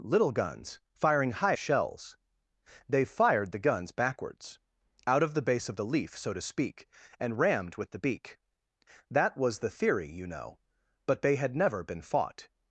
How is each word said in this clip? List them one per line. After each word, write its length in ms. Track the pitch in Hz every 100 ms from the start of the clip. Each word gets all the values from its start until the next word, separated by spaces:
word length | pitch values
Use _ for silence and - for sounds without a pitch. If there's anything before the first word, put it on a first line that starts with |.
"Little 280 | 107 190 175
guns, 480 | 107 90 57 - - _
firing 340 | _ 156 147 131
high 240 | 110 196 139
shells. 580 | - 135 90 - - - _ _ _ _ _ - -
They 160 | 139
fired 480 | 127 - 233 120 98
the 80 | 104
guns 320 | 143 104 90
backwards, 680 | - 127 131 - - - - _ _ _ _
out 160 | - 135
of 120 | 160
the 80 | 151
base 260 | 123 123 -
of 100 | 104
the 60 |
leaf, 320 | 107 147 95 -
so 160 | -
to 80 | 90
speak, 460 | - - 123 - - - - -
and 200 | 120 113
rammed 360 | 180 131 87 -
with 140 | 101
the 80 | 101
beak. 400 | 143 110 - - _ _ _ _ _ - _
That 260 | 131 190 -
was 220 | 127 110
the 140 | 110
theory, 400 | - 220 120 76
you 160 | 85 92
know, 320 | 76 57 - _ _ _ _ -
but 160 | 135
they 140 | 143 139
had 180 | 135 131
never 280 | 196 101
been 200 | 85 85
fought. 460 | - 143 85 - - _ _